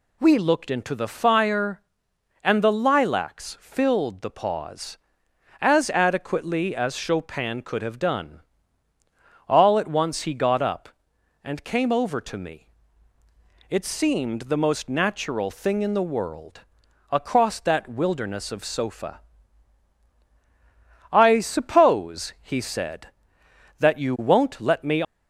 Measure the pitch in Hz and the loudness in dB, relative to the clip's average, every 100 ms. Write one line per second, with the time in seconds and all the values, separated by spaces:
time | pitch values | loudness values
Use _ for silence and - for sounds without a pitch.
0 | _ _ 320 277 165 165 - 127 - 120 | _ _ 4 6 4 0 0 -6 -4 -6
1 | 113 - 240 220 214 208 202 190 _ _ | -6 2 4 4 2 -2 -4 -8 _ _
2 | _ _ _ _ - 214 214 214 254 285 | _ _ _ _ 0 4 4 2 2 2
3 | 220 104 80 - - - - - 269 233 | 2 0 -4 -12 -18 -18 -10 -2 0 2
4 | 135 95 107 - 107 82 76 - - - | -2 -6 -12 -6 -6 -4 -8 -12 -16 -16
5 | _ _ _ _ _ - 240 302 277 175 | _ _ _ _ _ -2 2 2 2 0
6 | 180 185 - 180 165 165 185 123 123 - | 2 0 -4 -6 -2 -4 -4 -2 -4 -4
7 | - 160 156 - 120 120 - 113 113 120 | -2 -2 -2 -6 -4 -6 -6 -6 -6 -4
8 | 180 120 78 78 _ _ _ _ _ _ | -4 -4 -8 -18 _ _ _ _ _ _
9 | _ _ _ _ - 143 196 214 160 156 | _ _ _ _ 2 6 6 4 0 -2
10 | 160 147 - 131 127 127 127 85 - _ | -2 -4 -6 -2 0 0 -2 -6 -14 _
11 | _ _ _ _ - 147 - 240 254 233 | _ _ _ _ -10 -10 -4 -4 0 0
12 | 240 139 - 104 87 80 _ _ _ _ | -2 -6 -8 -12 -12 -16 _ _ _ _
13 | _ _ _ _ _ _ _ 190 - - | _ _ _ _ _ _ _ -4 -4 -2
14 | 311 226 123 113 123 147 151 151 - 135 | 0 0 -2 -6 -2 0 0 0 -4 0
15 | 190 - - 117 98 - 196 202 208 202 | 0 -2 -6 -4 -4 -4 -2 -2 -2 -2
16 | 180 131 87 80 78 - _ _ _ _ | -2 -4 -4 -8 -16 -20 _ _ _ _
17 | _ 143 - 247 220 - - 156 - 117 | _ -4 2 2 2 0 -2 -2 -2 -4
18 | 180 156 104 101 - 107 - - 113 - | -2 -2 -6 -6 -8 -10 -8 -6 -6 -6
19 | 82 76 _ _ _ _ _ _ _ _ | -14 -14 _ _ _ _ _ _ _ _
20 | _ _ _ _ _ _ _ _ _ _ | _ _ _ _ _ _ _ _ _ _
21 | - 196 226 226 - - - 339 302 123 | 0 6 6 6 2 -4 2 6 6 4
22 | 85 85 - - - 131 - - 82 80 | -4 -12 -12 -14 -6 -6 -4 -6 -6 -8
23 | - _ _ _ _ _ _ _ 151 151 | -18 _ _ _ _ _ _ _ 2 2
24 | 135 127 117 202 277 - 117 160 143 156 | -4 -2 4 4 4 -2 0 0 0 -2
25 | 165 _ | -4 _